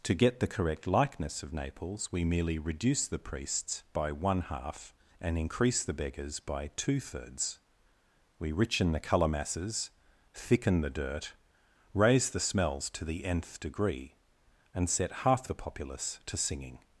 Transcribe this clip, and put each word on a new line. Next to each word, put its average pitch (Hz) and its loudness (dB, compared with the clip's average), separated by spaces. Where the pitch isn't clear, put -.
To 101 2
get 120 4
the 107 2
correct 80 -2
likeness 92 0
of 71 -8
Naples 80 -8
we 87 0
merely 82 2
reduce 82 0
the 80 -4
priests - -6
by 76 0
one 90 2
half 73 -8
and 82 0
increase 120 2
the - -4
beggars 71 -6
by 71 -6
two - -2
thirds; 64 -8
we 80 -2
richen 92 4
the 76 2
color 87 4
masses, 82 -2
thicken 101 4
the 73 -2
dirt, 69 -6
raise 120 6
the 90 -4
smells 76 0
to - -8
the 82 -4
Nth 87 -2
degree, 76 -2
and 90 2
set - 0
half 131 4
the - -6
populace - -8
to - -8
singing. 64 -4